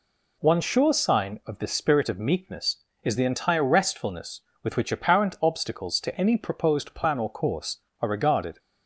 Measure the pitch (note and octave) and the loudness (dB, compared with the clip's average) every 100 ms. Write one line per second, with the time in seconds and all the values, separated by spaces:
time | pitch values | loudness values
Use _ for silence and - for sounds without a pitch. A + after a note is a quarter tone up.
0 | _ _ _ _ D3+ E3+ - B3 D4+ D4+ | _ _ _ _ 2 2 2 4 4 2
1 | - B2 G2 G#2+ - G2 G#2 - - D3 | 2 2 2 -8 -10 -8 -6 -2 2 2
2 | C3 F#2 A2 F#3 - E2 - - _ _ | 2 -2 0 -2 -2 -6 -6 -6 _ _
3 | B2+ G#2+ B2+ B2 - E3 C3+ F3 F3+ - | -4 0 0 0 0 0 4 4 2 -4
4 | G#2 E2+ - - _ _ A#2 - A2+ A2+ | -6 -6 -12 -16 _ _ -4 -2 -2 -2
5 | - F#3 G3+ - D#3+ D#3 - - F#2 - | 2 2 2 0 -2 0 -8 -6 -6 -4
6 | - - G3 A#3 - - D#3+ D3 - - | -4 0 0 0 -2 0 0 0 -2 -4
7 | E3 C#3 A2 - D3 D#2+ - - _ _ | -2 -2 -4 -2 -2 -2 -6 -12 _ _
8 | A2 G#2 D3 B2+ E2+ - _ _ | -2 0 2 2 -2 -10 _ _